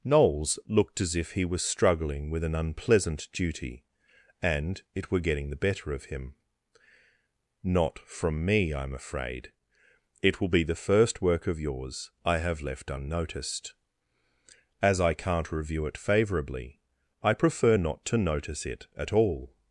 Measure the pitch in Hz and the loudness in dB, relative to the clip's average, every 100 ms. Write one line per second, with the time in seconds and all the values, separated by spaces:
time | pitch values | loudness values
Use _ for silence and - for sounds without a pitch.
0 | 127 151 113 76 78 - - 107 101 - | 6 6 6 4 -2 -4 2 2 2 -2
1 | 90 85 82 98 87 87 - - 101 82 | -2 -2 -2 -2 -2 -2 -4 2 4 4
2 | 78 71 73 80 82 80 80 80 - 107 | -2 -4 -4 -2 -2 -2 -2 -4 4 4
3 | 85 76 - - 87 - 65 62 _ _ | 4 -6 -8 -4 -4 -4 -10 -12 _ _
4 | _ _ _ _ 90 73 80 - _ 95 | _ _ _ _ -2 0 -2 -6 _ -10
5 | - 95 82 73 71 71 98 95 - 69 | -2 -2 0 -2 -4 -2 -2 -2 -6 -8
6 | - 67 65 - _ _ _ _ _ _ | -8 -10 -10 -16 _ _ _ _ _ _
7 | _ _ _ _ _ _ 95 90 80 - | _ _ _ _ _ _ 0 2 2 -2
8 | - - 85 78 87 107 85 71 67 65 | -18 -4 -2 0 2 2 0 -4 -6 -10
9 | - 69 64 64 - _ _ _ _ _ | -8 -8 -8 -10 -14 _ _ _ _ _
10 | _ _ 95 - 95 90 78 80 - 101 | _ _ 0 2 2 2 2 -2 2 4
11 | 117 - 90 85 - 80 76 64 65 - | 4 2 0 2 -2 -4 -4 -6 -10 -12
12 | - _ - 85 87 78 71 67 - 67 | -14 _ 0 0 0 -4 -6 -8 -8 -8
13 | 69 85 82 71 - - - _ _ _ | -4 -4 -4 -8 -8 -10 -12 _ _ _
14 | _ _ _ _ _ - _ _ 101 92 | _ _ _ _ _ -20 _ _ 2 4
15 | 87 78 95 85 80 80 78 78 76 - | 2 2 -2 -2 -2 -6 -4 -4 -4 -6
16 | - 104 107 87 69 65 62 - _ _ | 0 2 2 -2 -2 -8 -10 -18 _ _
17 | _ _ 110 107 165 - 120 110 82 - | _ _ 0 2 0 4 4 4 2 -4
18 | - 117 90 73 - 76 - 60 - - | -2 0 0 -2 -4 -10 -8 -10 -14 -8
19 | 71 104 110 71 65 _ _ | 0 2 2 0 -8 _ _